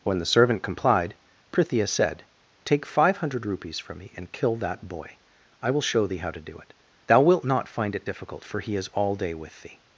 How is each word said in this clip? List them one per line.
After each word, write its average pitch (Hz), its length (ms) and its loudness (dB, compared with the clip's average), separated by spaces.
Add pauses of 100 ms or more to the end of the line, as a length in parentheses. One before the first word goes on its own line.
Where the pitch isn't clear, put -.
When 95 160 2
the 82 60 -2
servant 120 380 6
complied, 101 520 2 (360)
Prithia 123 360 2
said, 80 360 0 (420)
Take 147 200 2
five 175 320 4
hundred 131 280 -4
rupees 90 340 -4
from 85 200 -12
me 95 160 -16
and 90 160 -10
kill 117 260 2
that 95 300 -4
boy. 82 300 -10 (440)
I 120 100 0
will 147 100 2
show 110 260 2
thee 90 100 -4
how 82 140 -4
to 76 80 -10
do 78 180 -14
it. - 160 -20 (340)
Thou 117 140 4
wilt 170 220 4
not 131 240 -2
find 104 280 -4
it - 120 -8
difficult, - 400 -10
for - 140 -8
he 104 160 -6
is 95 140 -4
all 101 260 -2
day 95 180 -4
with 80 300 -12
thee. - 160 -20 (180)